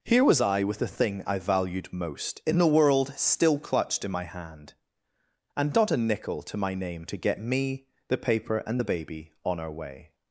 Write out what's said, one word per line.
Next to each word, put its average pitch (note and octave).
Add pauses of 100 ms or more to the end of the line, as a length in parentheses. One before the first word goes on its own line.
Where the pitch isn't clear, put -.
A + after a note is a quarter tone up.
Here B3
was E3
I G2
with G2+
the A#2+
thing G2+
I G2
valued F#2
most E2+
in D#3
the F3
world C#3+
still -
clutched -
in G2
my F2+
hand, E2 (840)
and D3
not A3
a C#3
nickel G2+
to -
my F#2+
name F2
to G2
get F#2+
me, C3 (200)
the C3
paper, A2
and A#2+
the A#2+
baby D#2+ (100)
on F2+
our D#2+
way. D2+ (180)